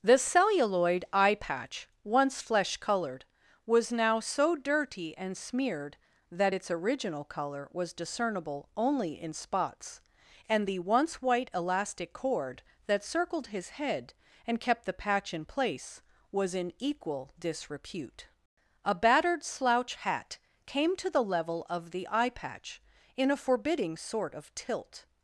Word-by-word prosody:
The 250 Hz, +3 st, +10 dB
celluloid 240 Hz, -, +5 dB
eye 195 Hz, +1 st, +7 dB
patch, -, -, -6 dB, 0.2 s
once 270 Hz, +5 st, +4 dB
flesh 205 Hz, -5 st, +2 dB
colored, 175 Hz, -11 st, -1 dB, 0.4 s
was 230 Hz, 0 st, +5 dB
now 225 Hz, -1 st, +4 dB
so 290 Hz, +8 st, +3 dB
dirty 280 Hz, -, -1 dB
and 190 Hz, 0 st, -7 dB
smeared 240 Hz, -, -3 dB, 0.4 s
that 195 Hz, +2 st, +3 dB
its 185 Hz, -1 st, -4 dB
original 185 Hz, -, -1 dB
color 145 Hz, -2 st, -7 dB
was 180 Hz, -1 st, -4 dB
discernible 170 Hz, -5 st, -4 dB
only 230 Hz, -, 0 dB
in 165 Hz, -1 st, -7 dB
spots, 155 Hz, -, -4 dB, 0.5 s
and 215 Hz, -2 st, +3 dB
the 195 Hz, -1 st, -2 dB
once 240 Hz, -, +2 dB
white 250 Hz, -1 st, +2 dB
elastic 180 Hz, 0 st, -2 dB
cord 145 Hz, -, -3 dB, 0.2 s
that 205 Hz, -1 st, +2 dB
circled 335 Hz, -1 st, -2 dB
his 195 Hz, -4 st, -7 dB
head 295 Hz, 0 st, -4 dB, 0.3 s
and 235 Hz, 0 st, -1 dB
kept 235 Hz, -1 st, +1 dB
the 185 Hz, -, -2 dB
patch 200 Hz, 0 st, -1 dB
in 155 Hz, -2 st, -6 dB
place 270 Hz, -2 st, -3 dB, 0.3 s
was 195 Hz, -2 st, 0 dB
in 180 Hz, -2 st, -3 dB
equal 155 Hz, -, -4 dB
disrepute. 160 Hz, -4 st, -8 dB, 0.6 s
A 205 Hz, -, +4 dB
battered 295 Hz, -, +5 dB
slouch 245 Hz, -1 st, +2 dB
hat -, -, -3 dB, 0.3 s
came 325 Hz, +7 st, +2 dB
to 375 Hz, +1 st, -3 dB
the 285 Hz, -6 st, +4 dB
level 170 Hz, -5 st, -2 dB
of 170 Hz, 0 st, -6 dB
the 180 Hz, -1 st, -6 dB
eye 235 Hz, +3 st, +3 dB
patch -, -, -11 dB, 0.3 s
in 265 Hz, +1 st, +3 dB
a 285 Hz, -, +3 dB
forbidding 255 Hz, -, 0 dB
sort 220 Hz, +5 st, -4 dB
of 150 Hz, -, -14 dB
tilt. -, -, -6 dB
205 Hz, 145 wpm, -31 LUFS, 175-255 Hz, 0.6 s, The